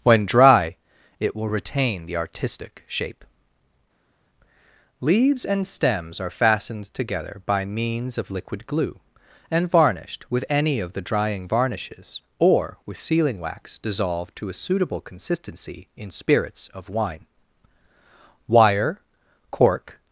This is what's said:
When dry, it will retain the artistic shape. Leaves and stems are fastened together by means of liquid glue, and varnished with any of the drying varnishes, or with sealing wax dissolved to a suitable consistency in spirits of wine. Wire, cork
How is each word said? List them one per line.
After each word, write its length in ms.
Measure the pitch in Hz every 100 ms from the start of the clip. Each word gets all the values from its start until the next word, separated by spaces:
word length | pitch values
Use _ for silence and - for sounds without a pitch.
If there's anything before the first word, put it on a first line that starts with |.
When 220 | - 113
dry, 500 | 101 117 135 113 82 - _ _ _ _
it 160 | 104
will 140 | 107 110
retain 560 | 104 - 139 131 95
the 120 | 82 85
artistic 680 | 82 - 123 - - - _
shape. 360 | - 82 - - _ _ _ _ _ _ _ _ _ _ _ _ _ _ _ _ _
Leaves 460 | 135 208 262 262
and 220 | - 196 190
stems 520 | - 139 98 82 82
are 120 | 92
fastened 560 | - 113 107 - 110 101
together 480 | - 117 90 82 -
by 200 | - 98
means 520 | 98 107 117 117 127 120
of 140 | 104
liquid 340 | 92 - 98
glue, 340 | - 151 107 - _ _ _ - _
and 180 | 165 175
varnished 560 | 170 143 87 - - -
with 160 | 123 -
any 300 | 147 156 131
of 140 | 90
the 80 | 98
drying 460 | 87 107 107 98 92
varnishes, 760 | 113 127 104 - - - - _ _
or 400 | 175 135 82 - -
with 140 | 98
sealing 400 | - 165 151 98
wax 400 | 82 85 - -
dissolved 560 | 110 95 92 85 90 -
to 140 | 101
a 40 |
suitable 460 | - - 190 165 87
consistency 880 | - 87 - 175 - 87 - 85 - -
in 140 | 101
spirits 580 | - - 139 - - -
of 160 | 95 92
wine. 360 | 104 101 80 - _ _ _ _ _ _ _ _ _ _ _ -
Wire, 520 | 113 107 101 123 196 _ _ _ _ _
cork 500 | - 110 92 - - _